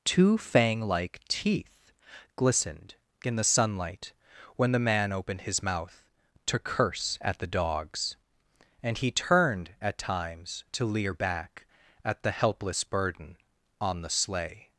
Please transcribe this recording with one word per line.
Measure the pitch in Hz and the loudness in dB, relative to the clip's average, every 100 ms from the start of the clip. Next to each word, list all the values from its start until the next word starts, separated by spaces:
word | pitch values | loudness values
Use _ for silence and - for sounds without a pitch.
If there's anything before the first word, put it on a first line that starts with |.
Two | - - 190 220 | 2 6 6 4
fang | - 123 117 113 | 4 4 4 0
like | 110 87 90 - _ | 0 0 -2 -8 _
teeth | - 202 208 - _ _ _ - - - | -2 0 0 -4 _ _ _ -20 -20 -18
glistened | - 131 123 - 78 - - _ _ | 0 2 2 -2 -8 -18 -20 _ _
in | 127 113 | -4 0
the | |
sunlight | 107 - 110 98 87 90 - _ _ - - - | 2 4 2 0 -6 -8 -16 _ _ -20 -16 0
when | 123 | 2
the | 123 | 4
man | 120 107 101 | 4 2 2
opened | 98 92 92 | -2 -4 -6
his | - 95 | -4 -2
mouth | 98 87 85 - _ _ _ _ - | -2 -2 -6 -14 _ _ _ _ -4
to | 131 | -4
curse | - - 117 - - - | -2 2 2 0 -6 -4
at | - 92 | -4 -4
the | 92 | -2
dogs, | 92 82 78 78 - - - _ _ _ _ - _ | 0 0 -2 -6 -6 -8 -8 _ _ _ _ -20 _
and | 120 117 | -4 0
he | 127 | 0
turned | - - 180 165 101 82 - | 0 4 4 6 0 -8 -6
at | 104 - | -4 -4
times | - 92 82 82 92 - - | -4 -2 -4 -10 -12 -14 -12
to | - | -4
leer | 117 107 98 | -2 0 -2
back | 90 95 85 80 - _ _ _ _ | -2 -2 -2 -6 -16 _ _ _ _
at | 110 107 | -4 -2
the | 107 | -2
helpless | - 117 101 98 - | 2 2 2 -4 -4
burden | - 98 95 85 85 87 _ _ _ _ | -2 0 -2 -4 -16 -18 _ _ _ _
on | 101 90 | -4 -4
the | 82 | -4
sleigh. | - - 92 82 107 - | -2 -2 -2 -4 -10 -20